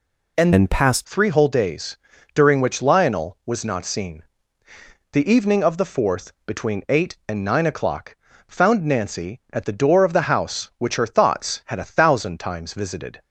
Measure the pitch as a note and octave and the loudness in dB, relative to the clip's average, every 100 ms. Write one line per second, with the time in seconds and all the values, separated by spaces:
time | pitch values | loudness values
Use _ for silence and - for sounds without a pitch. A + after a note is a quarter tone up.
0 | _ _ _ - F3 C3 G2 - C3+ B2 | _ _ _ 0 4 4 4 2 2 0
1 | - - G#3+ D3+ D3 B2+ F#2+ D2 - - | -4 -2 2 4 2 2 -2 -6 -14 -16
2 | _ _ _ - C#3+ C#3 B2+ - B2+ F3+ | _ _ _ 4 4 4 0 0 2 4
3 | E3 F#2+ D#2+ - - A#2+ A2 F#2 - - | 2 -2 -6 -10 -8 -6 -6 -8 -6 -8
4 | F#2 D#2 _ _ _ _ _ - - _ | -8 -12 _ _ _ _ _ -20 -20 _
5 | _ D3 C#3+ A#3+ G3+ G3+ E3+ E3 F#3 - | _ -2 2 2 2 2 0 0 -4 -2
6 | G#2 F2 - _ - G#2+ A#2 G2+ - D3 | -2 -2 -8 _ -12 -6 -4 -6 -2 -2
7 | F3+ - - G#2 G2 A#2+ D#3+ - G2 D2+ | -2 -10 -8 -6 -2 0 -2 -2 -4 -4
8 | - _ _ _ _ - F#3 A3+ D3+ C3 | -12 _ _ _ _ 0 2 2 0 -2
9 | G2 - F2 G#2+ _ - G#2 G#2 C#3 F#3 | -2 -8 -10 -12 _ -6 -6 0 4 4
10 | F#3 E3+ D3 B2 E2+ - - _ A#2+ - | 4 0 0 -2 -2 -8 -12 _ -4 -2
11 | A2+ - E3+ - - - - - E3 - | 0 2 2 0 -6 -10 -8 -8 -4 2
12 | D#3+ B2+ G2+ E2+ - E2+ E2+ - G2 F2 | 4 2 -2 -8 -8 -8 -10 -8 -8 -8
13 | C2 - _ | -10 -14 _